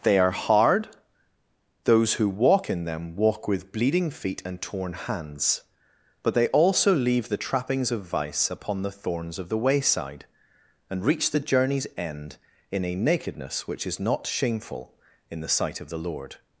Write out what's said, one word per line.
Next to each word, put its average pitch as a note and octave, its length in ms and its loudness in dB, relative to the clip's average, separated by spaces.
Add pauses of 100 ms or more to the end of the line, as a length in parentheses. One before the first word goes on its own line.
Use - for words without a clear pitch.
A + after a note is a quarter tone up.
They G2+ 140 6
are F#2 140 6
hard; A#2 560 2 (960)
those A2+ 320 6
who A2 120 2
walk A#2+ 440 2
in F2 140 -2
them E2 300 -6
walk G#2+ 320 2
with F#2+ 240 0
bleeding D3+ 380 2
feet - 340 -4
and F#2 160 -6
torn F#2 340 -4
hands, D#2 680 -4 (640)
but A2 100 2
they A#2 140 4
also F#3 480 4
leave B2 340 2
the G#2 80 0
trappings C3 540 -2
of A2 120 -2
vice D2+ 460 -2
upon F#2+ 320 -4
the G2 100 -2
thorns E2+ 460 -4
of F2+ 120 -6
the A2 100 0
wayside, A2+ 680 0 (640)
and F#2+ 160 -4
reach - 240 2
the D#3 100 0
journey's C3+ 460 0 (120)
end D2+ 400 -8 (340)
in F#2+ 120 -2
a F2+ 120 -2
nakedness F#2 720 -2
which - 180 -6
is F2 140 -6
not G#2+ 260 0
shameful A2 720 -4 (320)
in E2 120 -6
the D#2 80 -6
sight D#2 300 -2
of D2 100 -12
the E2 100 -6
Lord. D2+ 380 -6 (240)